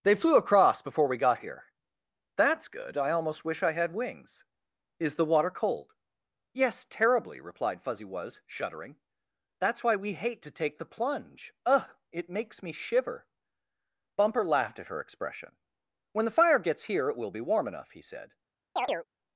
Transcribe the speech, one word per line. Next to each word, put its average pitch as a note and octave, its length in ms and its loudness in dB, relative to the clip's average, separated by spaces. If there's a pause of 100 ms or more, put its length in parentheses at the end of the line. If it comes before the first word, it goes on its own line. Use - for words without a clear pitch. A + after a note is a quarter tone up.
"They G3+ 120 6
flew D#4+ 200 2
across G3+ 460 6
before C#3+ 260 0
we B2+ 100 -2
got B2 220 4
here." D#2+ 260 -14 (720)
"That's D4 340 2
good. - 280 -8
I C#3+ 140 0
almost D#3+ 340 -2
wish D#3+ 160 -4
I E3 120 2
had E3 200 -2
wings. F3+ 520 -10 (520)
Is D#3 160 0
the D#3+ 160 2
water D#3+ 220 4
cold?" F3 440 -2 (600)
"Yes, B3+ 320 0
terribly," G#3+ 560 0
replied F#2 400 -4
Fuzzy A2 240 -6
Wuzz, F#2+ 400 -8
shuddering. F2+ 520 -10 (640)
"That's G#3+ 240 -2
why A3+ 120 2
we G3 180 -6
hate A3+ 300 -6
to D3 80 -14
take D3+ 260 -6
the - 140 -14
plunge. - 640 -8 (120)
Ugh! C4 320 2 (140)
It E3+ 180 -8
makes G#3+ 320 -8
me F3 100 -8
shiver!" A3 560 -4 (880)
Bumper G#3+ 300 2
laughed C3+ 340 0
at F2+ 80 -12
her D#2 140 -6
expression. - 560 -10 (560)
"When A3 120 -2
the A3+ 140 2
fire D#4+ 200 6
gets D#3+ 240 -2
here D3 260 0
it A#2+ 80 -6
will A2 120 -4
be G#2+ 120 -8
warm D#3+ 260 0
enough," D#2+ 240 -12
he D#2+ 100 -18
said. - 340 -14 (1000)